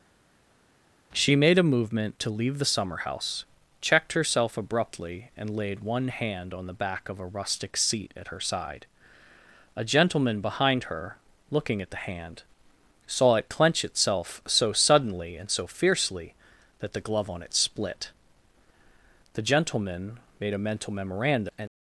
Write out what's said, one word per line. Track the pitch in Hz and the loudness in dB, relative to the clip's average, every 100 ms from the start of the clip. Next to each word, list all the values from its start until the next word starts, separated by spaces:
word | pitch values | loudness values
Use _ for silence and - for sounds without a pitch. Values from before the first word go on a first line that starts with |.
| _ _ _ _ _ _ _ _ _ _ _ | _ _ _ _ _ _ _ _ _ _ _
She | - - 139 | 0 4 8
made | 151 180 | 8 8
a | |
movement | 170 123 110 113 107 - | 6 4 2 0 -2 -4
to | 117 | -4
leave | 107 120 143 | -2 -2 0
the | 139 | 0
summer | - 95 82 | 0 -2 -4
house | - 65 - - - _ _ _ | -6 -6 -6 -8 -12 _ _ _
checked | - 160 - | 2 2 4
herself | 170 151 - 117 - | -2 2 2 2 -2
abruptly | 98 117 110 - 85 90 123 - | -2 -2 -2 -6 -10 -10 -12 -10
and | 107 107 | -6 -4
laid | 101 98 | -4 -4
one | 104 120 | -4 -2
hand | 131 - 113 95 92 | -2 -4 -6 -6 -8
on | 92 92 | -10 -10
the | |
back | 92 98 92 - | -6 -6 -6 -10
of | 98 | -10
a | |
rustic | 92 101 98 - 98 - | -8 -6 -4 -6 -4 -2
seat | - 113 - - | 0 -2 -6 -14
at | - | -14
her | 95 | -8
side. | - 95 76 73 - _ - - - - - - _ - | -4 -4 -6 -12 -18 _ -20 -20 -20 -20 -20 -20 _ -8
A | |
gentleman | 113 143 170 160 127 104 | 2 4 4 4 2 0
behind | 98 - 135 127 | -4 2 2 2
her, | - 82 90 - _ _ _ | -2 -8 -8 -12 _ _ _
looking | 147 - 104 | -4 0 -4
at | 92 | -4
the | |
hand, | - - 87 85 82 _ _ _ _ _ _ - | -8 -8 -8 -10 -16 _ _ _ _ _ _ -8
saw | - 127 113 | 4 4 4
it | - | 0
clench | - 160 - | 4 4 4
itself | - - - 95 - - - | -4 0 0 0 -4 -12 0
so | - 113 | 2 4
suddenly | 107 - 147 123 90 85 85 | 4 6 6 4 -4 -8 -10
and | 98 | -6
so | - 87 | -4 -4
fiercely | - 180 185 - 92 82 _ _ _ _ _ | 2 2 2 0 -4 -10 _ _ _ _ _
that | 104 | -8
the | 110 | -6
glove | 101 107 101 | -2 -2 -2
on | 87 | -8
it | 78 | -4
split. | - - - 98 - - _ _ _ _ _ _ _ _ _ _ _ _ - | -2 -2 -2 -6 -6 -12 _ _ _ _ _ _ _ _ _ _ _ _ -6
The | |
gentleman | 110 143 165 120 98 87 98 117 _ _ | 2 2 2 -2 -4 -6 -8 -12 _ _
made | 104 | -4
a | 101 | -2
mental | 107 107 - | -2 -4 -6
memorandum, | 101 95 92 135 131 98 - | -6 -6 -2 0 0 -2 -8
and | 107 _ _ | -12 _ _